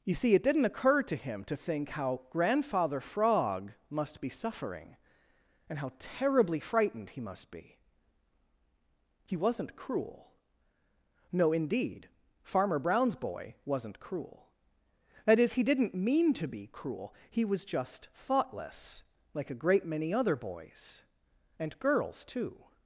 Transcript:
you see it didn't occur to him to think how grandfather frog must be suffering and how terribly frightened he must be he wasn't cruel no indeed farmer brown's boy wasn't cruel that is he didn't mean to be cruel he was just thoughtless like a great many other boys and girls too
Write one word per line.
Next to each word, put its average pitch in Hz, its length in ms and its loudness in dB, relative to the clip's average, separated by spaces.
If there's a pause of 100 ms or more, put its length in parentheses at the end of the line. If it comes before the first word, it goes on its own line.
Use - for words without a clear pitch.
you 185 120 0
see 240 180 6
it 185 100 6
didn't 285 220 4
occur 269 380 2
to - 120 -4
him 104 280 -6
to - 120 -4
think 147 340 -4
how 131 320 -2 (100)
grandfather 175 680 0
frog 120 720 0 (160)
must 147 300 -4
be 135 100 -4
suffering 98 680 -6 (720)
and 151 100 -6
how 135 200 -6
terribly 240 600 2
frightened 117 520 0
he 131 100 -10
must 98 300 -10
be - 260 -16 (1500)
he 180 100 -4
wasn't 185 380 -2
cruel - 560 -8 (1000)
no 170 220 4
indeed 160 560 -2 (340)
farmer 190 360 2
brown's 190 360 2
boy - 480 -8
wasn't 120 360 -4
cruel - 480 -10 (760)
that 220 140 8
is 240 140 4
he 247 100 2
didn't 254 320 2
mean 277 380 4
to 165 140 -2
be 107 200 -8
cruel 104 460 -8 (160)
he 226 160 0
was 196 180 0
just - 500 -6
thoughtless - 920 -4 (320)
like 147 160 -4
a 131 40 -4
great 175 300 2
many 156 280 -4
other 220 220 2
boys - 680 -12 (560)
and 156 180 -6
girls 262 480 0
too - 400 -6 (200)